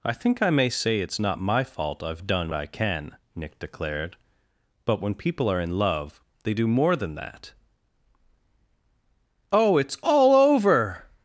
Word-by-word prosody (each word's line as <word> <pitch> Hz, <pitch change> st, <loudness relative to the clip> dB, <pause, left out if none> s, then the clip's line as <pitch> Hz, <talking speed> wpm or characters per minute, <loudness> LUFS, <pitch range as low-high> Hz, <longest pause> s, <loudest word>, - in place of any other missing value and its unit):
"I 120 Hz, -, -2 dB
think 245 Hz, -, -1 dB
I -, -, +4 dB
may 135 Hz, -6 st, +3 dB
say 115 Hz, -2 st, 0 dB
it's 95 Hz, -, -5 dB
not 100 Hz, -3 st, -2 dB
my 105 Hz, +7 st, 0 dB
fault 75 Hz, -, -7 dB
I've 80 Hz, +3 st, -8 dB
done 90 Hz, -5 st, -2 dB
I 75 Hz, -1 st, -5 dB
can," 90 Hz, -9 st, -5 dB, 0.2 s
Nick -, -, -12 dB
declared. 75 Hz, +3 st, -7 dB, 0.7 s
"But -, -, -1 dB
when 100 Hz, 0 st, -3 dB
people 165 Hz, -, -2 dB
are 90 Hz, -1 st, -1 dB
in 85 Hz, +2 st, -4 dB
love 75 Hz, -8 st, -2 dB, 0.2 s
they 110 Hz, -, -2 dB
do 115 Hz, +1 st, 0 dB
more 145 Hz, +10 st, +3 dB
than 75 Hz, -, -7 dB
that." -, -, -13 dB, 2.0 s
"Oh 210 Hz, -4 st, +5 dB
it's 140 Hz, 0 st, 0 dB
all 270 Hz, -4 st, +6 dB
over!" 205 Hz, -, +4 dB
110 Hz, 160 wpm, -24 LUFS, -, 2.0 s, all